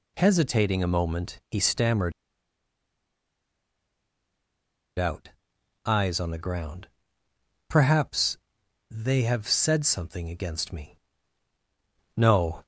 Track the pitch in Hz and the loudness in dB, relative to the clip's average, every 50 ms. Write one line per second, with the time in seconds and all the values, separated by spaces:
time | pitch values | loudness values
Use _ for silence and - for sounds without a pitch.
0 | _ _ _ - 175 202 196 175 151 - - 113 104 98 95 92 90 90 90 87 | _ _ _ 2 4 4 4 4 2 2 2 2 2 2 2 0 2 2 2 2
1 | 87 82 85 87 90 - - - _ _ - 101 - - - - 120 117 117 104 | 2 0 -2 -4 -4 -6 -10 -18 _ _ -4 -2 -2 0 0 0 0 2 2 0
2 | 92 87 - _ _ _ _ _ _ _ _ _ _ _ _ _ _ _ _ _ | 0 -2 -4 _ _ _ _ _ _ _ _ _ _ _ _ _ _ _ _ _
3 | _ _ _ _ _ _ _ _ _ _ _ _ _ _ _ _ _ _ _ _ | _ _ _ _ _ _ _ _ _ _ _ _ _ _ _ _ _ _ _ _
4 | _ _ _ _ _ _ _ _ _ _ _ _ _ _ _ _ _ _ _ 90 | _ _ _ _ _ _ _ _ _ _ _ _ _ _ _ _ _ _ _ -2
5 | 90 85 76 - _ - - _ _ _ _ _ _ _ _ _ _ 113 110 104 | -2 -2 -4 -6 _ -20 -20 _ _ _ _ _ _ _ _ _ _ 0 0 2
6 | 98 92 85 87 87 85 82 82 80 92 90 87 80 73 76 87 - _ _ _ | 2 0 -2 -2 -4 -4 -6 -6 -4 -4 -4 -4 -6 -8 -10 -12 -16 _ _ _
7 | _ _ _ _ _ _ _ _ _ _ _ _ _ _ - 156 135 135 156 156 | _ _ _ _ _ _ _ _ _ _ _ _ _ _ 2 4 4 4 4 2
8 | 143 - - - - - - _ _ _ _ _ _ _ _ _ _ _ 117 110 | 0 -2 -4 -4 -4 -4 -4 _ _ _ _ _ _ _ _ _ _ _ -12 -6
9 | 110 127 135 135 117 117 123 113 107 - - - - - 156 156 147 - - - | -2 0 0 0 2 0 -2 -2 -2 -4 -2 -2 0 0 0 0 0 -2 -2 -4
10 | 85 - - 90 85 82 85 - 95 85 78 76 - - - 80 71 - - _ | -6 -6 -6 -8 -6 -6 -6 -6 -6 -6 -4 -6 -6 -6 -8 -10 -10 -12 -20 _
11 | _ _ _ _ _ _ _ _ _ _ _ _ _ _ _ _ _ _ _ _ | _ _ _ _ _ _ _ _ _ _ _ _ _ _ _ _ _ _ _ _
12 | _ _ _ - 117 113 107 92 85 82 82 - - | _ _ _ 4 4 6 6 4 2 0 -4 -8 -12